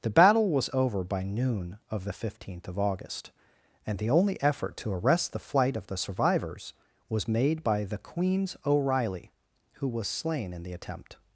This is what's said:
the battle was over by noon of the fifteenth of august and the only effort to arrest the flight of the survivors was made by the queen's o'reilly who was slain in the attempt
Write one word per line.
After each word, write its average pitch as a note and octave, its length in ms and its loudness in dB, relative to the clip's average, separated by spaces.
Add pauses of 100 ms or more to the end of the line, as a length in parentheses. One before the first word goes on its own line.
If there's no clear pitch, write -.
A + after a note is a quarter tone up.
the A#2 80 -2
battle G3+ 400 6
was C#3+ 240 2
over B2 300 2
by F#2 180 -2
noon G2+ 560 -2 (140)
of G2 140 -4
the G2 80 -4
fifteenth - 540 -8
of F#2 120 -4
august G2+ 500 -4 (560)
and G2 140 -2
the G#2+ 100 0
only F#3 320 4
effort - 360 0
to G#2+ 160 -4
arrest A2+ 380 2
the - 140 -8
flight C3 320 2
of F#2+ 100 -6
the F#2+ 100 -6
survivors A#2+ 760 -2 (340)
was A2 200 -2
made C3+ 360 0
by G#2+ 200 2
the G2 160 -6
queen's F#3 680 -2
o'reilly C3+ 640 0 (440)
who - 140 -4
was A#2 200 -4
slain C3 460 -4
in E2+ 100 -8
the F2 100 -6
attempt - 440 -10 (180)